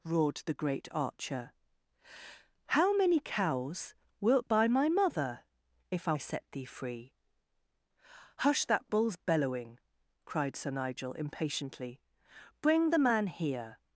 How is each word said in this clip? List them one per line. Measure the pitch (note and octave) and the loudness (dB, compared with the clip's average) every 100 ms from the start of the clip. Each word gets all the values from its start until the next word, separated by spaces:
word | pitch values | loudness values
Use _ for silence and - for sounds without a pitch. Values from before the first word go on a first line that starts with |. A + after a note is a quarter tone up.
roared | E3 E3 D3+ - | 0 2 2 0
the | - | -6
great | C#3+ D3+ C3+ - | -2 -2 -4 -4
archer. | D#3+ C3+ - - C3 A#2+ _ _ _ _ _ - - - - _ _ - | -2 -2 -4 -8 -6 -8 _ _ _ _ _ -20 -20 -20 -20 _ _ 0
"How | C#4+ F#4+ | 4 4
many | G4+ F#4 E4+ | 4 4 4
cows | - - F3+ C3 C3 F3+ - - _ _ | 0 0 2 2 -2 -8 -12 -18 _ _
wilt | G3+ C4+ - | 2 2 4
buy | G#3+ A3+ | 4 4
my | B3+ D4+ | 4 4
mother, | F4 F#4+ F3 C3+ A#2 _ _ _ _ _ | 4 2 2 -4 -6 _ _ _ _ _
if | F3 - | -4 0
I | D3+ | -2
set | - C#3 _ | -2 -8 _
thee | C#3 | -12
free?" | C3 - B2+ A#2+ B2+ _ _ _ _ _ _ _ _ _ - - - - | -10 -8 -8 -8 -12 _ _ _ _ _ _ _ _ _ -20 -20 -20 0
"Hush | C#4+ C#4+ | 2 2
that | - A3 - | 0 -2 0
bull's | G#3+ A3+ F3 | 0 0 -2
bellowing!" | - D#3+ C#3 B2+ A#2 A#2 _ _ _ _ | 0 0 0 -4 -8 -18 _ _ _ _
cried | - D#3+ C#3+ | -6 -4 -2
Sir | C3 C#3+ | -4 -6
Nigel | C3+ C3 C3 B2+ | -4 -4 -6 -8
impatiently. | - D3+ - D#3 - C3+ - B2 B2 _ _ _ - - _ | -6 -8 -4 -4 -4 -8 -8 -12 -12 _ _ _ -20 -20 _
"Bring | D4+ D#4+ E4 | 2 4 4
the | D#4+ | 4
man | B3+ A3+ G3+ | 4 2 0
here. | - D#3+ B2+ A2+ A2+ _ | -2 -4 -2 -8 -14 _